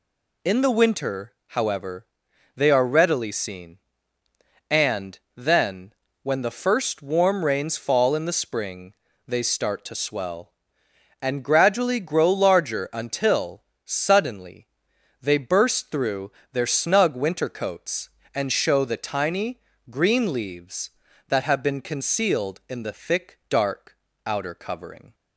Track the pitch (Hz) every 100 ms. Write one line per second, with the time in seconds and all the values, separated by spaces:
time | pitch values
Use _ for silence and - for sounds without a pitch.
0 | _ _ _ _ 170 226 262 226 226 -
1 | 131 98 107 _ _ 127 110 98 92 92
2 | _ _ _ _ _ - 135 135 127 147
3 | 170 139 110 - - 95 85 85 _ _
4 | _ _ _ _ _ _ _ 156 143 107
5 | 98 - _ - 127 170 110 95 95 _
6 | _ _ 131 135 117 - 185 240 - -
7 | 139 160 180 202 156 139 151 - - 127
8 | 123 151 165 170 - 123 101 90 92 _
9 | _ _ - 123 120 - 110 101 - -
10 | - 104 90 85 87 _ _ _ _ _
11 | _ _ 135 143 131 156 196 208 247 247
12 | 175 156 170 190 196 185 139 110 95 117
13 | 117 - 220 143 87 90 _ _ - -
14 | - 196 151 101 90 95 _ _ _ _
15 | _ _ 127 147 127 185 240 - - 147
16 | 120 98 98 _ _ 127 120 - 170 190
17 | 175 123 147 180 135 - 104 87 - -
18 | - _ _ 139 139 - - 139 131 113
19 | - 143 151 185 226 254 _ _ - 123
20 | 185 247 220 127 101 87 87 - - _
21 | _ _ _ 135 143 139 135 139 - 143
22 | - - 220 131 98 92 _ 123 110 -
23 | - 180 - _ _ 123 104 - - _
24 | _ _ - 104 92 85 - 87 85 82
25 | - _ _